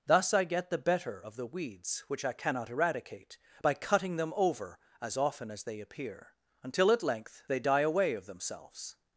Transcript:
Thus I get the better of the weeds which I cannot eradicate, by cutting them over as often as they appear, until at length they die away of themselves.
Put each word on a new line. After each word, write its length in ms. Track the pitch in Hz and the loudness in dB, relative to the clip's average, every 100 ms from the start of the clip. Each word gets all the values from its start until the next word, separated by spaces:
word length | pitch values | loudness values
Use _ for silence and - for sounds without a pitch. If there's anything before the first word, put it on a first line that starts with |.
| - | 6
Thus 260 | 175 185 | 4 4
I 100 | 208 | 0
get 260 | 175 175 175 | 2 -2 -2
the 80 | 160 | -2
better 460 | 165 175 127 98 | 2 0 -2 -10
of 160 | 101 110 | -10 -8
the 100 | 117 | -8
weeds 580 | 170 147 95 - - - | -6 -8 -10 -10 -10 -6
which 160 | 143 | -4
I 80 | 135 | -4
cannot 380 | - 160 131 110 | -2 -2 -2 -4
eradicate, 680 | 123 170 135 - 104 - - _ - | 0 0 0 -8 -16 -16 -20 _ 0
by 120 | 147 | 2
cutting 420 | 143 - 196 185 165 | 2 2 2 2 -2
them 180 | 160 208 | -2 2
over 420 | 185 139 92 82 _ _ | 2 2 -8 -12 _ _
as 160 | 117 131 | -6 0
often 340 | 143 - 113 | 0 -2 -10
as 140 | 107 | -8
they 160 | - 107 | -8 -8
appear, 540 | 104 - 127 92 - _ _ _ | -10 -8 -8 -10 -18 _ _ _
until 300 | 131 175 190 | -6 4 6
at 100 | - | 6
length 420 | 151 113 - - - | 2 0 -4 -20 -2
they 120 | 131 | 0
die 220 | 135 139 | 4 4
away 320 | 151 170 185 | 4 2 2
of 120 | 110 | 0
themselves. 720 | 92 90 - 90 71 - - - _ | -6 -10 -10 -10 -14 -14 -14 -16 _